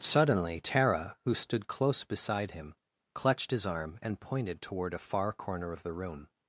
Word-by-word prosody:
Suddenly 90 - +5
Tara, 130 - +3
who 120 - +3
stood 110 -3 -1
close 135 0 +1
beside 105 -2 -1
him, 80 -3 -12 0.4
clutched 135 0 +3
his 120 -5 +1
arm 85 0 -4
and 105 -4 -4
pointed 125 -10 -3
toward 90 -2 -4
a 85 - -5
far 100 +1 -1
corner 85 -3 -5
of 85 - -9
the 85 - -5
room. 80 -4 -8
100 Hz, 175 wpm, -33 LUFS, 85-120 Hz, 0.4 s, Suddenly